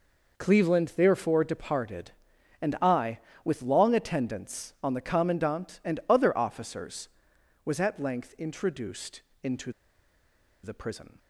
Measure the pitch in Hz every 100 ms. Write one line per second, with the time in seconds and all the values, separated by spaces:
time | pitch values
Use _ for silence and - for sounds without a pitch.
0 | _ _ _ _ - 208 170 175 160 -
1 | 185 185 165 160 160 165 - 143 110 90
2 | - - _ _ _ _ 151 - 185 170
3 | 117 110 - - - 147 127 143 220 233
4 | - 160 113 104 95 - - _ 139 127
5 | - 175 175 175 156 160 185 - - 160
6 | - 247 247 - 113 - 113 101 90 -
7 | - _ _ _ _ _ - 147 196 202
8 | 139 123 - - 160 - 196 135 104 -
9 | - - _ _ 135 123 127 - _ _
10 | _ _ _ _ _ _ 95 - 117 101
11 | 76 -